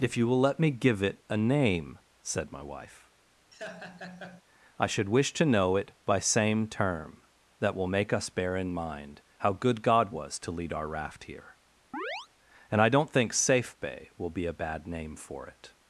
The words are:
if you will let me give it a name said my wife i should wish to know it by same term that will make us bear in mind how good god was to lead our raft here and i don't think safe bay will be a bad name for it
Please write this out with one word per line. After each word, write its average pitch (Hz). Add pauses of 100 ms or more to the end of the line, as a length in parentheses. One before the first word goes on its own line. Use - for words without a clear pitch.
if 123
you 117
will 127
let 135
me 160
give 117
it -
a 107
name 107 (240)
said -
my 69
wife 69 (1700)
i 101
should 98
wish 131
to 175
know 98
it 98 (140)
by 98
same 107
term 87 (340)
that 101
will 92
make 98
us 107
bear 92
in 92
mind 73 (180)
how 101
good 110
god 113
was 71
to -
lead 82
our 78
raft 76
here - (1120)
and 107
i 110
don't 143
think 117
safe -
bay -
will 90
be 85
a 85
bad 80
name 80
for 67
it - (140)